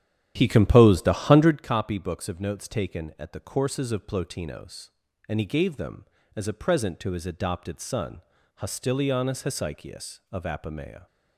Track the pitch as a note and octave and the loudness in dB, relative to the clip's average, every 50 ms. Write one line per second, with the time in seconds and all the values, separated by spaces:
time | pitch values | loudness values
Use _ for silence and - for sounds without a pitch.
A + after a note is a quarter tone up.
0 | _ _ _ _ _ _ _ - C3 A2 - A2+ G2+ - - B2 A#2 G#2+ F#2+ E2+ | _ _ _ _ _ _ _ 2 2 6 6 4 6 8 10 10 10 10 8 6
1 | - F#2+ F2 - - - C#3+ D3+ D3+ E3 D#3 - - - B2 A2 - - G#2+ F#2+ | 4 0 0 0 6 8 8 8 8 6 2 0 -6 -4 -4 -4 -4 -4 -8 -6
2 | - F#2+ E2+ - - - F2+ E2 G2+ G2+ G#2 F#2 - - - A#2 G2 F2+ - F2 | -6 -8 -8 -8 -8 -10 -8 -6 -6 -6 -6 -6 -10 -8 -6 -6 -6 -4 -6 -10
3 | D#2+ D#2 - - D2+ - - - _ - - C3+ C3+ C#3 - - C3+ A#2 A#2 F#2+ | -10 -10 -12 -14 -16 -14 -14 -18 _ -6 -4 -2 -2 -2 -4 -6 -6 -4 -6 -6
4 | _ - G#2+ F#2 F2 - - - E2+ D2+ B1 G1+ G1+ - - - - _ _ _ | _ -6 -4 -4 -4 -6 -8 -10 -10 -10 -10 -12 -16 -16 -20 -20 -20 _ _ _
5 | _ _ _ _ _ - G#2+ G#2+ G#2+ F#2 - D3+ F3+ G3 D3 - E2+ B1 G1+ - | _ _ _ _ _ -4 -2 -2 -2 -2 0 -2 -2 -2 -4 -6 -10 -10 -10 -14
6 | - _ _ _ _ _ _ A2 F#2+ G#2+ G2+ _ - - F3 D3 A2+ F#2+ D#2+ - | -20 _ _ _ _ _ _ -8 -6 -6 -8 _ 0 0 0 0 0 -4 -6 -6
7 | - G2 F2+ F2 E2 F#2 D#2+ _ G2 F2+ F2+ - - F2+ D#2 - - - - A#2 | -6 -6 -6 -4 -6 -8 -6 _ -4 -4 -4 -4 -8 -12 -12 -12 -10 -6 -4 -4
8 | E2 A#1+ A1+ - _ _ _ _ _ _ _ _ - - - - - B2+ B2+ C3+ | -6 -6 -10 -18 _ _ _ _ _ _ _ _ -10 -10 -10 -6 -4 -4 -2 -2
9 | C#3+ C#3 C3 B2+ B2+ C3 C3 - - C#3+ - - G#2 D2+ D2 - - C#2 - - | -2 -2 -2 -2 -2 -4 -4 -4 -6 -6 -6 -4 -6 -8 -8 -10 -14 -16 -14 -14
10 | - - - _ _ _ - F#2+ F2 F2 D2+ D2+ - E2 D#2 D2 C#2 - G#1+ - | -16 -16 -18 _ _ _ -10 -8 -6 -6 -8 -6 -8 -10 -10 -10 -12 -14 -16 -20
11 | - _ _ _ _ _ _ | -20 _ _ _ _ _ _